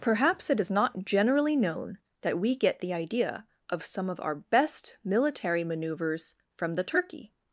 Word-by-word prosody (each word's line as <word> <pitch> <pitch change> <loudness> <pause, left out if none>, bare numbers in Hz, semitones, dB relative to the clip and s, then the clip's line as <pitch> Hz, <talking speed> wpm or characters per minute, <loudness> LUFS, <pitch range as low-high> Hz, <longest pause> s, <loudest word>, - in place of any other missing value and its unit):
Perhaps 275 - +3
it 280 - +3
is 200 -1 +1
not 195 -1 +1
generally 265 +10 +3
known 200 - -1 0.2
that - - -1
we 230 +7 +2
get 260 - +2
the 180 0 -4
idea 220 +7 -2 0.2
of 175 -2 -3
some 190 -1 -2
of 180 - -6
our 155 - -2
best 235 - +1
military 200 - +1
maneuvers 160 0 -2 0.2
from 165 -1 -3
the 185 +1 -1
turkey. 315 - -2
200 Hz, 170 wpm, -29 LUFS, 170-250 Hz, 0.2 s, Perhaps